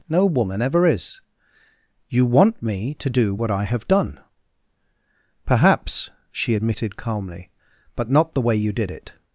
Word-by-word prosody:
No 180 +5 +3
woman 115 - 0
ever 170 +8 +3
is. 130 - 0 0.9
You 125 +1 +3
want 190 - +4
me 110 +4 -3
to 140 - -3
do 120 -6 +1
what 115 +1 -2
I 100 +1 -1
have 120 0 -4
done." 195 0 +1 1.3
"Perhaps," - - +3 0.2
she 115 - -1
admitted 110 -1 -2
calmly, 95 -6 -7 0.5
"but 120 0 -4
not 160 +3 +3
the 135 - +1
way 115 -1 +2
you 105 0 0
did 105 -3 -3
it. - - -13
115 Hz, 155 wpm, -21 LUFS, 105-135 Hz, 1.3 s, want